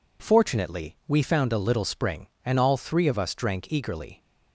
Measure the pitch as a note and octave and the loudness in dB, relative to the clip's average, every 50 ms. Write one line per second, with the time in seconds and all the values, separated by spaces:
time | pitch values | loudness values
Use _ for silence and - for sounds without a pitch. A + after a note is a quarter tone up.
0 | _ _ _ _ - - G#3+ A3+ G#3+ - - A2 F2+ - - F2+ D#2 D2+ - _ | _ _ _ _ 0 4 6 6 6 4 0 -2 -2 -2 -4 -8 -8 -8 -12 _
1 | _ - D3 D3+ C3+ - E3+ D3+ C#3 A#2 A2+ G#2 F#2+ A2 B2 A#2 F#2+ - - _ | _ 0 0 0 2 2 0 0 2 0 0 0 2 2 2 0 0 -4 -4 _
2 | - G2 D#2+ D#2 - _ _ _ _ C3 B2+ C3 B2+ C3+ C#3 B2+ - - D#3 E3+ | -4 -4 -4 -6 -12 _ _ _ _ -2 0 2 2 2 2 0 -2 -2 0 0
3 | F3 D3+ A#2+ G#2+ F#2 - - - - G#2+ F#2+ F#2 - - - D3 A#2 - F2+ D#2 | 2 2 0 0 -2 -4 -4 -4 -2 -2 -2 -4 -4 -4 -6 -4 -4 -4 -8 -8
4 | - - - _ _ _ _ _ _ _ | -10 -12 -16 _ _ _ _ _ _ _